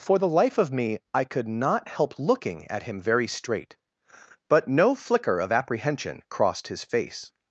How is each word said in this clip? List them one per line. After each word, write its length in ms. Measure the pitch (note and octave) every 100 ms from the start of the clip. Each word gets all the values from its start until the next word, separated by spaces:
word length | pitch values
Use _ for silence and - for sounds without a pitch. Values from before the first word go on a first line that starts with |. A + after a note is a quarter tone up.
For 160 | - F#3+
the 100 | F#3+
life 300 | D#3+ B3 -
of 140 | D#3+
me 260 | C3 A#2 G#2+ _
I 100 | C3
could 220 | C3 C3+ A2+
not 400 | A2+ C#3+ G3+ -
help 300 | - C#3+ -
looking 480 | D3 C4 G#2+ E2 E2+
at 120 | G#2
him 160 | A#2+ G2
very 280 | F#2 A#2 A#2
straight. 500 | - - G#2 D2 - _ _ _ - - - _
But 180 | D3+ -
no 280 | C#3 G#3+
flicker 440 | C4+ - A#3 E3+ F2+
of 120 | F#2+
apprehension 720 | A2+ C3+ A2+ C3+ D3 F2+ - _
crossed 420 | - G2+ F2 -
his 140 | F#2
face. 480 | - A#2+ E2+ - - _ _